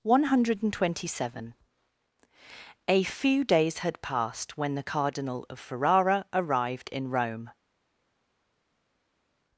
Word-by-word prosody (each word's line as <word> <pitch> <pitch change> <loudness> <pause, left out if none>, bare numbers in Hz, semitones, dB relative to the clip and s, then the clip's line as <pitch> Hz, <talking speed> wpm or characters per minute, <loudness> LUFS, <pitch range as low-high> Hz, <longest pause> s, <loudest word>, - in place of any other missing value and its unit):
One 250 +6 +6
hundred 240 -6 +2
twenty 175 -2 -2
seven 115 -1 -7 1.3
A 190 +1 +5
FEW 270 +8 +1
days 165 - +2
had 170 - -3
passed 115 +5 -4
when 145 -1 -2
the 140 - -4
Cardinal 140 -3 -3
of 130 - -13
Ferrara 190 +9 +3
arrived 130 -8 -1
in 135 -1 -6
Rome. 120 -2 -3
155 Hz, 105 wpm, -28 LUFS, 125-190 Hz, 1.3 s, One